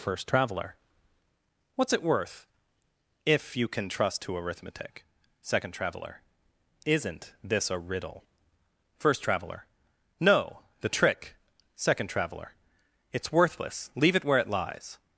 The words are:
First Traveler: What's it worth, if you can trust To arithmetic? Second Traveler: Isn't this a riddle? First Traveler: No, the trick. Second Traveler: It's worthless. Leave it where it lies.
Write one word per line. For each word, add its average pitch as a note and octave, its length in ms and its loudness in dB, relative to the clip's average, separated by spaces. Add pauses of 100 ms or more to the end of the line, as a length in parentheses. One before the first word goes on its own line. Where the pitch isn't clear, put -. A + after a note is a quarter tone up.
First - 260 -6
Traveler: A2 500 2 (960)
What's C4 180 0
it A3 80 0
worth, C3 460 0 (760)
if - 320 2
you A#2+ 120 2
can G#2 200 -4
trust F#2+ 360 0
To F#2 120 -4
arithmetic? - 720 -8 (380)
Second F#2+ 320 -2
Traveler: - 480 -8 (640)
Isn't A#2 560 -2
this G#2 260 0
a F#2 80 -2
riddle? F2 460 -6 (720)
First - 280 2
Traveler: F2 420 -2 (540)
No, F3 400 4 (220)
the A2 60 0
trick. - 460 2 (400)
Second B2+ 320 0
Traveler: E2 460 -4 (580)
It's - 220 -6
worthless. - 640 0
Leave E3 180 4
it F#3 80 2
where C#3 160 4
it A#2 100 0
lies. - 500 -4 (180)